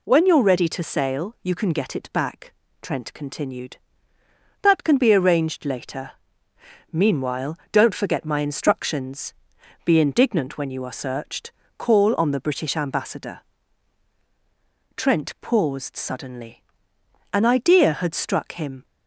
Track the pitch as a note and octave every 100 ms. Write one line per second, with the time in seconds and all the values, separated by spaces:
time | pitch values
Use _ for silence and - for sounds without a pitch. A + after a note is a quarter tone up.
0 | - C4+ F#4 D#4+ G3+ F3+ E3+ - D#3+ D#3+
1 | C3+ C3+ F#3+ _ F3+ F3+ G3 D3 C3 -
2 | - E3+ C3+ - - _ _ _ - C3+
3 | A#2 - C#3 - C#3 B2+ B2+ - _ _
4 | _ _ _ _ _ _ G4+ G4 - C#4
5 | A#3 G3+ F3+ E3+ D#3+ - C#3+ B2+ - C3+
6 | C3+ _ _ _ _ _ - - _ D#3+
7 | G#3+ D3 C3 B2+ C#3 E3 _ G#3 A3 -
8 | E3+ D#3+ D#3 D3 D3 C#3+ - - - C#3+
9 | C3 C3+ - _ _ _ - _ - D#3+
10 | D3 C3+ C4 F#3 C3 - C#3 C3 B2+ -
11 | C#3 C3+ - - - _ _ _ - G#3+
12 | G3+ - D#3 C#3 D3+ C#3+ D3+ E3 C#3 C#3
13 | - C#3+ C3 F#2 _ _ _ _ _ _
14 | _ _ _ _ _ _ _ _ _ -
15 | C#4 F3 - - - A3+ D#3 C3+ - -
16 | - B2+ C3 B2 A#2 A2+ _ _ _ _
17 | _ _ _ G3+ A3+ B3+ E4+ F#4 G#3 D3
18 | F3 - - F#3 - - D3 C3 _ _